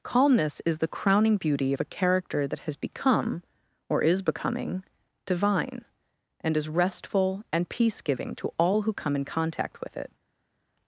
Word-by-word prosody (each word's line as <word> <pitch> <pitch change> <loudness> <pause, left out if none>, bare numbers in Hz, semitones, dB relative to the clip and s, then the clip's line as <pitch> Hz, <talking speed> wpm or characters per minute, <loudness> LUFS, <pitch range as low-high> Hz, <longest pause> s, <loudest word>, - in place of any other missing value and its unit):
Calmness 245 - +3
is 165 -2 +1
the 160 - +1
crowning 210 +5 +3
beauty 145 -6 0
of 135 - -1
a - - 0
character 180 -6 0
that - - -5
has 150 -4 -5
become, 230 - 0 0.5
or - - +2
is 175 +5 +4
becoming, 185 +2 -2 0.4
divine, 190 -1 0 0.6
and 160 -1 0
is 155 0 0
restful 190 +3 0
and 170 +2 +1
peace 230 -2 0
giving 140 -4 -2
to - - -5
all 190 +6 +3
who 220 0 0
come 145 -6 -2
in 140 0 -1
contact 165 - -3
with - - -9
it. - - -7
180 Hz, 160 wpm, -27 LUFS, 155-205 Hz, 0.6 s, is